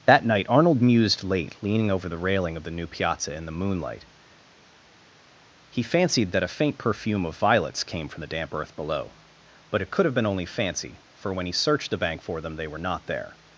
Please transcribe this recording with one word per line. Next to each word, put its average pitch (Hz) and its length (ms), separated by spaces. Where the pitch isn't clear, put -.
That 131 200
night 107 240
Arnold 147 320
mused 117 420
late, 95 380
leaning 107 300
over 92 180
the 82 80
railing 90 400
of 80 60
the 82 80
new 85 160
piazza 82 480
in 80 100
the 80 60
moonlight. 82 540
He 123 120
fancied 131 500
that 95 100
a 87 60
faint 147 300
perfume 104 460
of 78 120
violets 101 480
came 78 240
from 80 140
the 76 80
damp 80 260
earth 76 220
below; 76 360
but 101 140
it - 80
could 190 160
have 131 80
been 117 120
only 95 200
fancy, - 540
for 95 200
when 92 100
he 87 80
searched - 380
the 98 80
bank 85 240
for 82 180
them 80 160
they 80 100
were 76 120
not 85 320
there. 62 300